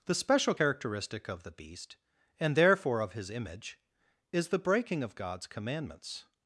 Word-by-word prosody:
The 180 - 0
special 255 +5 +3
characteristic 115 - -1
of 95 -4 -8
the - - -14
beast, 80 +2 -15 0.4
and 155 -3 +1
therefore 175 - +6
of 105 -4 -4
his 105 -3 -9
image, 120 -2 -10 0.5
is 170 -1 0
the 195 - +1
breaking 190 - +1
of 105 -6 -8
God's 90 0 -8
commandments. 125 +5 -8
140 Hz, 160 wpm, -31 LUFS, -, 0.5 s, therefore